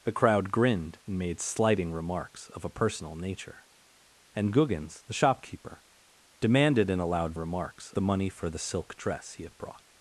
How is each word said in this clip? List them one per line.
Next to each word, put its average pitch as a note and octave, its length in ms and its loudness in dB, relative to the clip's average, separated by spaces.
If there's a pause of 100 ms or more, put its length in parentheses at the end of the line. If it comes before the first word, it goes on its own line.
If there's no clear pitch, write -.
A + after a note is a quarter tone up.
The A#2 80 0
crowd G#2 400 4
grinned G#2 540 2
and F#2+ 140 -4
made F2 200 -2
slighting G2+ 520 2
remarks E2 580 -6
of - 160 -12
a E2+ 40 -4
personal D#2+ 460 -2
nature, F#2 520 -10 (680)
and G#2 160 0
Guggins, G2+ 540 0
the - 80 -10
shopkeeper, - 720 -2 (560)
demanded B2 500 4
in F#2 100 2
a F2 60 0
loud E2+ 300 0
remarks E2 580 -6
the G2+ 120 -2
money F#2+ 280 2
for - 180 -8
the D#2+ 120 -6
silk - 360 -6
dress - 380 -8
he E2 100 -12
had - 140 -16
brought. - 240 -14 (180)